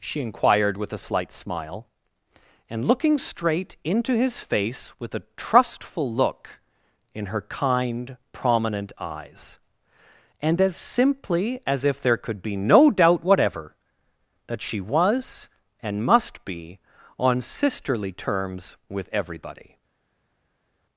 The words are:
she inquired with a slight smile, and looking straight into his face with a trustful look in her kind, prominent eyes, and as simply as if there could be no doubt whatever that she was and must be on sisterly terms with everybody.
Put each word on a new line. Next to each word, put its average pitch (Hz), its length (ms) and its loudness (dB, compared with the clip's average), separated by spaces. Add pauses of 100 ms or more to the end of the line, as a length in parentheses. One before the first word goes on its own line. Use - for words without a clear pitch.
she - 180 -6
inquired 107 580 2
with 104 140 -4
a 107 60 -6
slight 92 340 -2
smile, 85 560 -8 (800)
and 117 180 -2
looking 294 300 2
straight 170 680 -4
into 226 320 0
his 240 240 0
face 110 600 -4
with 113 140 -8
a 107 80 -6 (160)
trustful - 760 0
look 113 500 -2 (520)
in 104 140 -6
her 101 140 -4
kind, 123 760 -2 (140)
prominent 113 680 0
eyes, 78 640 -12 (840)
and 165 200 2
as 190 160 2
simply 247 920 0
as 131 180 0
if 139 160 2
there 120 180 4
could 104 260 -6
be 104 120 -2
no 165 360 6
doubt 175 340 4
whatever 110 500 0 (720)
that 117 140 -6
she 104 200 -6
was 175 680 -2 (320)
and 104 260 -4
must 220 380 2
be 85 340 -10 (400)
on 127 220 4
sisterly 120 720 -2
terms 95 640 -6 (140)
with 98 240 -6
everybody. 82 640 -6 (1200)